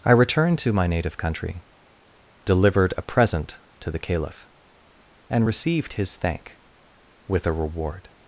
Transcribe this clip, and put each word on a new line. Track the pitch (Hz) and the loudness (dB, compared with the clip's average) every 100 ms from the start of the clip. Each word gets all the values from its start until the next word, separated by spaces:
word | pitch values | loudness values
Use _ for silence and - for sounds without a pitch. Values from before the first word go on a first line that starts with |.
I | 110 | 6
returned | 120 123 - 170 170 | 4 4 2 2 2
to | 120 | 0
my | 101 90 | 0 0
native | 85 82 - | 0 -2 -4
country, | 80 82 87 87 - _ _ _ _ _ _ _ | -4 -4 -8 -10 -16 _ _ _ _ _ _ _
delivered | - 92 98 95 92 - | 0 4 4 4 0 -2
a | |
present | - - 117 80 76 - _ _ | -2 2 2 0 -6 -14 _ _
to | - | -8
the | 80 | -8
Caliph, | - 85 76 - - _ _ _ _ _ _ _ _ | -4 -4 -4 -10 -20 _ _ _ _ _ _ _ _
and | 123 | 0
received | 113 107 165 165 - | 0 0 0 -2 -4
his | - 98 | -4 -4
thank, | - 90 82 - - _ _ _ _ _ _ - | -2 -4 -4 -12 -20 _ _ _ _ _ _ -4
with | 95 | -2
a | 85 | 0
reward. | 80 78 80 78 90 - _ | -2 -4 -4 -8 -8 -18 _